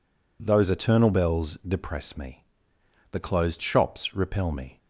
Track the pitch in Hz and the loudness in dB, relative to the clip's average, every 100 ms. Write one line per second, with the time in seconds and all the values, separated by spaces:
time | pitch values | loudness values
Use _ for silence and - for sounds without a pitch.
0 | _ _ _ _ 104 107 92 90 - 113 | _ _ _ _ 2 4 4 2 2 4
1 | 113 95 85 82 76 - 90 90 - 76 | 4 4 2 0 -4 -8 -6 -6 -6 -8
2 | - - 65 64 _ _ _ _ _ _ | -8 -8 -14 -16 _ _ _ _ _ _
3 | _ 90 - 90 87 - - 131 - - | _ -10 -2 0 0 -2 0 0 0 -4
4 | - 98 92 107 90 69 64 _ | -6 -4 -4 -2 -2 -4 -8 _